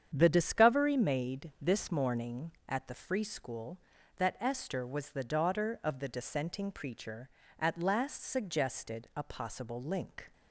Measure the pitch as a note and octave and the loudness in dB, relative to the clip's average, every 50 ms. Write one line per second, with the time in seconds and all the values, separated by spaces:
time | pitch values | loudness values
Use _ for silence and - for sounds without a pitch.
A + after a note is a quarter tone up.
0 | _ - - C3+ E3 E3+ D3 F3 - - - - A3 A#3+ A#3 C#4+ C#4+ D4 C#4+ C4+ | _ -6 4 6 6 8 8 6 2 2 6 8 8 8 8 6 4 4 4 4
1 | G#3+ - C4 C4 - B2+ C3 C3+ - D#3 - _ C#3 D#3+ G3 G3+ - - E3+ D3+ | 4 4 4 2 0 -2 -4 -6 -8 -14 -14 _ 2 2 2 2 0 -2 0 2
2 | C3+ B2+ A#2+ A#2 A#2 A#2+ A#2+ B2 D#3 E3 - _ _ - C3 C3 - - A#2+ - | 2 2 2 0 -2 -4 -6 -8 -8 -10 -12 _ _ -4 -4 -4 -4 -6 -12 -12
3 | - - F3+ G#3 G#3+ G#3 - - - - A#2 A2+ A2+ B2 F3+ - _ _ _ - | -6 -4 -2 -2 -2 -4 -8 -12 -10 -8 -8 -8 -8 -10 -12 -14 _ _ _ -20
4 | - _ _ - F#3 F#3 - - G#3 C4 C#4 - - - - B2+ B2 B2 C3+ D3 | -20 _ _ 0 0 0 0 0 -2 -2 -2 -2 -6 -4 -4 -4 -4 -2 -4 -4
5 | C#3 - _ C#3 B2+ A#2 - F3 E3 F3 F#3 G#3+ G#3+ A3 A#3 - - D#3 C3+ C3 | -4 -4 _ -6 -4 0 0 2 2 2 0 0 -2 -4 -4 -4 -4 -4 -4 -4
6 | C#3 C3 - B2 - - - D3 D3+ E3+ - - G3 G3 G3 - - C3+ A#2 - | -8 -6 -6 -6 -8 -4 -4 -4 -4 -4 -4 -6 -6 -6 -6 -6 -8 -8 -8 -8
7 | - A2 G#2+ A2+ B2+ - - _ - - - - D#3 E3 D#3 E3+ E3+ F#3+ G3+ A3+ | -10 -10 -10 -10 -12 -16 -18 _ -20 -20 -6 0 0 0 0 2 0 2 2 2
8 | C4 C#4+ - - - - - C4 G#3+ F3 - D#3 C3+ C3 - - - - A2+ A2+ | 0 -2 -6 -12 -12 -4 -4 -4 -4 0 0 0 0 0 -2 -8 -8 -8 -8 -8
9 | A#2 - _ D3 D3 - - - B2 A2+ - - B2 A2+ A#2+ B2 B2+ D3+ F#3 F#3 | -10 -8 _ -8 -8 -8 -6 -8 -6 -6 -6 -8 -8 -6 -6 -6 -4 -2 -2 -2
10 | - - - - - - _ _ _ _ | -4 -6 -10 -16 -18 -18 _ _ _ _